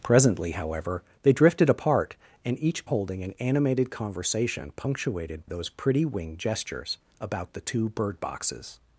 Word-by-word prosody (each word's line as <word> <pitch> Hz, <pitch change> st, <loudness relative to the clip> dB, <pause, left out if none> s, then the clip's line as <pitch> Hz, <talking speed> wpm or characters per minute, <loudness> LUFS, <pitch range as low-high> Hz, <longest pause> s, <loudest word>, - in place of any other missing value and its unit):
Presently, 120 Hz, -9 st, +6 dB
however, 80 Hz, +3 st, -4 dB, 0.2 s
they 135 Hz, -, +9 dB
drifted 165 Hz, +3 st, +7 dB
apart, 130 Hz, -, +3 dB, 0.3 s
and 125 Hz, +1 st, -2 dB
each 160 Hz, +2 st, -1 dB
holding 95 Hz, -2 st, -2 dB
an 95 Hz, +1 st, -7 dB
animated 130 Hz, 0 st, +2 dB
conversation 105 Hz, -5 st, -2 dB
punctuated 85 Hz, -, -4 dB
those 85 Hz, -1 st, -6 dB
pretty 135 Hz, -, +1 dB
wing 80 Hz, -, -5 dB
gestures, 110 Hz, +4 st, -3 dB, 0.2 s
about -, -, -6 dB
the -, -, -9 dB
two 110 Hz, -1 st, -1 dB
bird 105 Hz, -2 st, -4 dB
boxes. -, -, -5 dB
110 Hz, 140 wpm, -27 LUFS, 85-130 Hz, 0.3 s, they